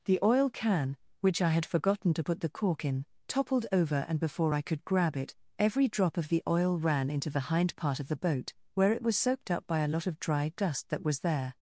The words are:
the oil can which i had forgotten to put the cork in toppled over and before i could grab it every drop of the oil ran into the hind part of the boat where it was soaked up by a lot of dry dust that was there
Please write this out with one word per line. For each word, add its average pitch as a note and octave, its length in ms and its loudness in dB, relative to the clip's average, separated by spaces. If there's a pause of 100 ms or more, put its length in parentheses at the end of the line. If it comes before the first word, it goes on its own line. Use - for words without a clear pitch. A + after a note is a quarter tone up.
the F#3 180 2
oil B3+ 260 4
can D#3+ 480 -2 (220)
which F#3+ 240 2
i E3 80 4
had E3 140 2
forgotten F3+ 500 0
to D#3+ 80 -2
put E3 180 -2
the E3 100 -4
cork F3 360 -2
in C3+ 200 -2 (220)
toppled C4 460 0
over D3+ 340 2
and D#3 140 -2
before D#3 340 0
i D3 80 0
could - 240 -6
grab F3 320 0
it - 180 -6 (220)
every B3 300 2
drop F#3+ 300 0
of D#3 120 -4
the E3 180 0
oil F3 300 2
ran D3+ 320 0
into C#3+ 220 -2
the C#3 180 -2
hind E3+ 260 2
part C#3 240 -2
of C3+ 80 -6
the D3+ 80 -2
boat D3 380 -2 (220)
where F#3+ 180 4
it - 80 -4
was A3+ 160 0
soaked - 380 -2
up - 160 -4
by D#3+ 100 0
a D3+ 100 0
lot D#3+ 160 -2
of E3 140 -4
dry D3+ 380 0
dust E3+ 320 -4
that D3+ 140 -4
was D3+ 180 0
there C#3 340 -2 (240)